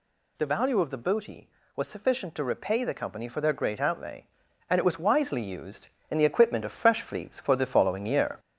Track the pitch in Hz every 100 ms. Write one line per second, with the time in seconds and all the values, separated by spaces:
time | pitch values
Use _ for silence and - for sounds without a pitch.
0 | _ _ _ _ 147 156 262 233 147 135
1 | 143 214 - 90 - _ _ - 135 202
2 | - 247 175 - 131 113 - 226 226 139
3 | 101 107 117 151 151 139 117 107 147 175
4 | 69 58 _ _ _ _ _ 180 180 -
5 | 175 277 277 127 101 90 85 - - _
6 | _ 156 151 - 233 113 104 - 226 220
7 | - 95 - - - 131 131 117 95 95
8 | 104 139 95 - _